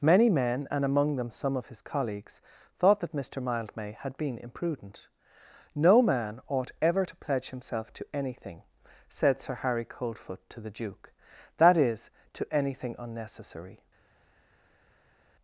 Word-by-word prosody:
Many 195 +10 +8
men, 130 -3 +1
and 140 -1 +1
among 145 +1 +2
them 120 -1 -3
some 135 +3 0
of 130 - -6
his 125 -6 -6
colleagues, 110 -8 -4 0.4
thought 200 +3 +6
that 165 - -6
Mister 135 -1 -2
Mildmay 115 -4 -4
had 135 +3 -8
been 140 -6 -3
imprudent. 120 - -7 0.7
"No 185 +11 +8
man 115 - 0
ought 130 -2 -2
ever 170 +4 +4
to 185 - -3
pledge 135 -2 -2
himself 120 -3 -4
to - - -7
anything," 130 - -6 0.4
said 135 -2 +3
Sir 130 - -1
Harry 120 -2 -1
Coldfoot 115 -7 -7
to - - -12
the 110 -1 -9
Duke; 105 -2 -9 0.5
"that 170 +2 +9
is, 120 -8 +2 0.2
to - - -3
anything 135 -5 -1
unnecessary." 115 -2 -6
130 Hz, 145 wpm, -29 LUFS, 115-145 Hz, 0.7 s, that